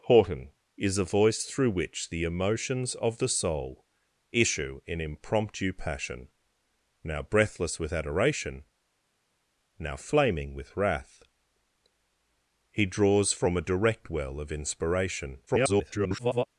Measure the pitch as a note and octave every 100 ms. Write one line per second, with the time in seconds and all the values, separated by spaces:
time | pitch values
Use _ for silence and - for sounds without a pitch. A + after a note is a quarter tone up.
0 | - A#2+ G2 D2 C2+ _ _ - G2+ G2
1 | F#2 G2+ G#2+ A2 - - B2+ F2+ D2+ -
2 | - E2+ E2 F2 F#2+ A2+ - B2+ B2 -
3 | A#2 A#2 B2+ - F#2 D2+ C2 C2 _ _
4 | _ _ _ A#2 A2 - C2+ C2+ - E2+
5 | D#2 D2+ - A2 G#2+ - F#2+ - D#2 C#2+
6 | - B1 B1+ _ _ _ _ _ _ _
7 | E2 D2+ D2 G#2+ G#2+ - E2+ - D#2 E2
8 | C#2+ D#2 C3 C#3+ - C2+ - _ _ _
9 | _ _ _ _ _ _ _ _ D2+ C#2+
10 | - D3 C3+ E2 C#2 C2+ - - G2+ D2
11 | - - - _ _ _ _ _ _ _
12 | _ _ _ _ _ _ _ - G2 G#2
13 | G2+ G2+ G2 - F#2 F2 E2 F#2 A2+ G#2+
14 | - D#2+ C2+ C#2+ D2+ D2+ D2 - E2 F2+
15 | F#2+ - C#2 B1+ - A2 C3+ G2+ - G#2+
16 | F#2+ F#2+ B2 A#2+ B2